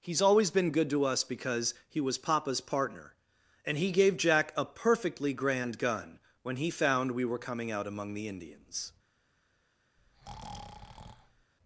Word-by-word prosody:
He's 175 +1 -1
always 200 +1 +7
been 180 -1 +2
good 155 0 +2
to 145 0 +2
us 130 -2 +2
because 120 -1 -2
he 155 - -3
was 130 -3 -1
papa's 150 -2 0
partner, 120 - -4 0.5
and 150 - 0
he 190 +5 0
gave 195 +1 +5
Jack 155 -2 +4
a - - 0
perfectly 180 -11 0
grand 125 -3 -2
gun - - -3 0.2
when 130 +1 -5
he 160 +6 -2
found 130 -6 +2
we 125 +1 -2
were 120 0 -3
coming 115 -2 -6
out 100 -2 -4
among 100 0 -8
the 105 +1 -7
Indians. 90 -4 -9
135 Hz, 150 wpm, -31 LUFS, 120-160 Hz, 0.5 s, always